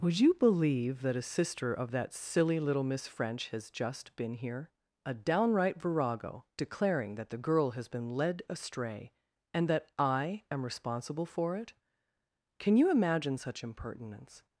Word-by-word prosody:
Would 175 +1 +3
you 305 +8 +9
believe 150 - +4
that 130 -1 +1
a 125 - -1
sister 165 -2 -1
of 125 0 -3
that 125 -2 -2
silly 165 -2 +2
little 145 -2 +1
Miss. 135 0 -2
French 125 -3 -4
has 110 0 -7
just 125 +3 -6
been 115 -1 -4
here 125 +5 -7 0.3
a 135 - -3
downright 185 - +3
virago 150 -10 -2
declaring 155 - 0
that 110 0 -9
the 115 - -7
girl 150 +2 +3
has 120 -1 -8
been 120 -1 -6
led 155 +8 -1
astray, 120 - -6 0.4
and 170 +1 +2
that 155 -1 +1
I 140 +9 +1
am 140 -2 -3
responsible 125 +7 -5
for 170 +1 -2
it? 225 +4 -8 0.8
Can 205 +2 +5
you 305 +8 +8
imagine 165 - +3
such 125 -1 -8
impertinence? 110 -1 -11
140 Hz, 160 wpm, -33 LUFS, 120-170 Hz, 0.8 s, you